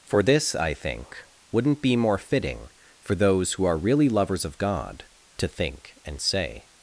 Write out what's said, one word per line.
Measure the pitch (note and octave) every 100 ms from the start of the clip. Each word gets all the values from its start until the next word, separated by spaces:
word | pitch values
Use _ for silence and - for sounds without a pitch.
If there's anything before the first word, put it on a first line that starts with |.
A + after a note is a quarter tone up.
For | - G#2
this | G2 D3+ -
I | - E2
think | D2 - A1+ B1+ - - _ _
wouldn't | A2 C3+ C#3+
be | C3 A#2+
more | A2+ G2+
fitting | - C#3 D#2 A#1 A1+ - - -
for | -
those | F#2 G2 F#2+ F2+
who | -
are | F#2 D#2+
really | G2 C#3+ D3
lovers | G#2+ G2 F#2
of | F#2+ -
God | G2+ F2+ G1+ - - _ _ -
to | F2+
think | - D#2 C#2 - -
and | - C#2+
say. | - G2 D2 A1 - _